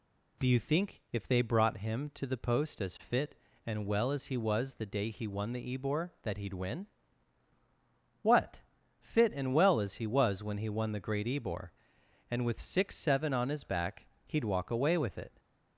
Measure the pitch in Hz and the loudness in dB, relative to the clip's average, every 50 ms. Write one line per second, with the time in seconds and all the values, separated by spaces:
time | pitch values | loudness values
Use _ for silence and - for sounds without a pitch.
0 | _ _ _ _ _ _ _ _ 131 127 123 120 - - 151 180 202 - - - | _ _ _ _ _ _ _ _ 2 4 4 4 4 2 2 2 2 0 -6 -20
1 | _ _ - 117 - - 131 120 120 110 117 113 110 113 110 101 101 110 110 123 | _ _ -6 -6 0 2 2 2 2 2 4 4 4 4 2 -2 -4 -4 -2 -2
2 | 147 147 _ - 143 123 127 117 - - 120 131 156 151 - - 101 92 - - | -4 -6 _ -6 -4 -4 -4 -2 0 2 2 2 2 -2 -4 -4 -4 -6 -6 -10
3 | - - 120 127 147 - - _ _ _ _ _ _ 117 107 107 104 98 104 101 | -6 -2 -2 -2 -2 -2 -8 _ _ _ _ _ _ -4 -4 -2 -2 0 0 2
4 | 117 131 143 139 - - 135 123 110 110 104 113 131 135 - _ 113 101 - 101 | 2 0 0 -2 -4 -4 -4 -2 0 2 2 0 0 -4 -6 _ -8 -4 -2 -2
5 | 104 113 110 - 120 104 98 101 104 113 123 123 123 123 127 131 131 139 139 156 | -2 -2 -4 -4 -6 -4 -2 -4 -4 -4 -4 -6 -6 -6 -6 -4 -4 -2 -2 -2
6 | 175 175 _ _ _ 110 98 98 101 98 95 92 92 92 113 170 208 - _ _ | -4 -6 _ _ _ -6 -4 -4 -4 -6 -4 -4 -4 -4 -4 -6 -8 -12 _ _
7 | _ _ _ _ _ _ _ _ _ _ _ _ _ _ _ _ _ _ _ _ | _ _ _ _ _ _ _ _ _ _ _ _ _ _ _ _ _ _ _ _
8 | _ _ _ _ - 208 240 196 - - - - - _ _ _ _ _ _ _ | _ _ _ _ 4 6 6 6 4 0 -16 -20 -20 _ _ _ _ _ _ _
9 | _ - - 226 233 214 131 143 135 131 131 151 185 196 165 117 104 98 - - | _ 0 2 4 4 4 2 -2 -2 2 4 6 6 6 6 4 2 -2 -2 -4
10 | 120 107 113 139 127 104 98 92 107 104 104 104 110 110 104 107 110 110 107 104 | -4 0 4 4 4 4 2 -2 -4 -4 -4 -2 -4 -2 -2 -2 -2 -2 -2 -4
11 | 98 - 107 104 104 117 135 143 113 101 85 85 85 82 _ _ _ _ _ _ | -2 -2 -2 -2 0 -2 -4 -4 -4 -4 -6 -6 -8 -12 _ _ _ _ _ _
12 | _ _ _ _ _ _ 120 120 123 120 113 - - - - 185 196 - - - | _ _ _ _ _ _ -2 0 0 0 0 -2 -4 -2 0 0 0 0 -2 -2
13 | - 151 139 135 151 147 139 123 123 131 147 143 - - 98 87 87 92 - - | 0 2 2 2 2 0 0 0 0 -2 -2 -6 -4 -4 -2 -2 -2 -2 -4 -8
14 | - _ _ _ _ - - 156 127 107 95 92 90 - 120 117 135 151 175 175 | -20 _ _ _ _ -4 -4 -2 0 0 0 0 0 -2 -2 0 2 2 2 2
15 | 135 98 - - - - _ _ _ _ _ _ _ _ _ | 0 -2 -4 -8 -12 -12 _ _ _ _ _ _ _ _ _